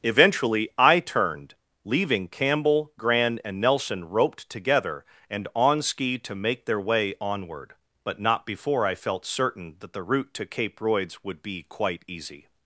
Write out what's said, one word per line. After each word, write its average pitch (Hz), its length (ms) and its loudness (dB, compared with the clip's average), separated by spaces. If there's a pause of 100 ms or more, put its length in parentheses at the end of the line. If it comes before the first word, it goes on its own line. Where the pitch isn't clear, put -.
Eventually 117 760 4
I 151 200 8
turned, 82 540 -2 (320)
leaving 120 420 0
Campbell, 151 720 0
Gran, 117 480 2
and 98 160 -6
Nelson 113 440 0
roped 110 440 0
together 92 560 -2 (240)
and 104 260 -6
on 139 280 2
ski 127 360 -4
to - 140 -12
make 110 320 -4
their 107 160 -2
way 104 400 0
onward, 95 520 -8 (300)
but 95 160 -6
not 110 280 0
before 123 360 -2
I 95 120 2
felt 92 320 -6
certain 90 520 -4
that - 140 -16
the 101 80 -8
route 127 320 -4
to 107 140 -8
Cape 107 320 -6
Royds 104 440 -2
would 92 200 -10
be 92 260 -10
quite 95 380 -4
easy. 78 400 -14 (180)